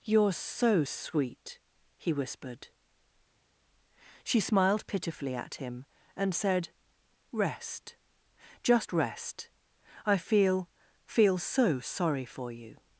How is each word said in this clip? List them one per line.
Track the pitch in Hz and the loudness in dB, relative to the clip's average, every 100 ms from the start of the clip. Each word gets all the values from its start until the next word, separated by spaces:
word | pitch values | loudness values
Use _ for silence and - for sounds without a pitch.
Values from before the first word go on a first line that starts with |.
"You're | - 214 208 | 4 4 4
so | 175 - - 240 202 | 0 -8 0 2 4
sweet," | 143 - - 156 131 - - - _ _ _ _ | 2 -4 -2 0 -2 -6 -18 -18 _ _ _ _
he | 175 | -2
whispered. | 143 131 - 131 120 - _ _ _ _ _ _ _ _ _ _ _ _ _ - - | -2 -4 -8 -12 -12 -16 _ _ _ _ _ _ _ _ _ _ _ _ _ -20 -16
She | - 233 | 0 0
smiled | - 202 185 214 - | 4 4 4 2 -2
pitifully | 190 170 - 135 | -4 -4 -6 -6
at | 127 - - | -6 -8 -8
him | 127 123 135 _ _ - | -8 -10 -14 _ _ -4
and | 196 | -2
said, | 175 196 185 175 _ _ _ _ _ _ | 0 0 0 -2 _ _ _ _ _ _
"Rest. | 220 180 117 - - - _ _ _ _ _ - - | -2 -2 -2 -12 -14 -16 _ _ _ _ _ -20 -6
Just | - 240 - | 2 2 2
rest. | 170 120 - - - - _ _ _ _ - - | 0 0 -4 -12 -14 -18 _ _ _ _ -6 0
I | 196 | 0
feel | - 208 190 185 180 _ _ _ | 2 4 4 2 -4 _ _ _
feel | _ - 202 180 | _ 4 4 4
so | - - 226 131 | -2 2 2 2
sorry | - - 170 139 | -4 -2 0 0
for | 127 - 123 | -4 -8 -8
you." | 117 113 - _ | -8 -14 -18 _